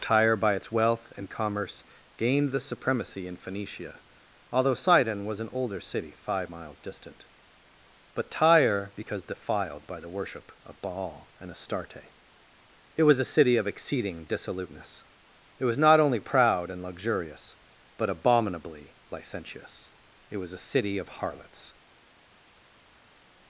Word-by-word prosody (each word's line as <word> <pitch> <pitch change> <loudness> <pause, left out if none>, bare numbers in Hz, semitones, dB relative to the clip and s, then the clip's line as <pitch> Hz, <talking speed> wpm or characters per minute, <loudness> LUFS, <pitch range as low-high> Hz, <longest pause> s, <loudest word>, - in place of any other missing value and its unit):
Tyre, 110 0 +5
by 105 -1 +3
its 95 - -7
wealth 115 0 +1
and 100 -2 -10
commerce, 105 -3 -4 0.3
gained 135 +4 +2
the 135 - 0
supremacy 125 -7 -3
in 90 -1 -9
Phoenicia, 95 +2 -9 0.5
although 130 +1 +3
Sidon 115 - +4
was 110 0 -5
an 115 - -5
older 125 -8 -3
city, - - -6
five 90 -3 -4
miles 80 -4 -14
distant. - - -14 0.9
But - - -4
Tyre 125 -12 +5
because 105 -3 -7
defiled - - -4
by - - -9
the 85 - -13
worship 95 +1 -8
of - - -19
Baal 95 -1 -7
and - - -12
Astarte; - - -8 0.8
it 160 - +4
was 150 -3 +7
a 130 - +2
city 125 -6 +5
of 105 - 0
exceeding 100 - -3
dissoluteness. 90 +2 -7 0.6
It 130 - 0
was 115 +1 +1
not 155 +1 +9
only 140 -7 +4
proud 115 -8 +3
and 90 -1 -8
luxurious, 90 -4 -5 0.4
but - - 0
abominably 85 - 0
licentious; - - -11 0.4
it 105 - -6
was 90 -1 -7
a - - -10
city 100 -1 0
of 90 - -5
harlots. - - -9
105 Hz, 140 wpm, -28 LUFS, 95-125 Hz, 0.9 s, not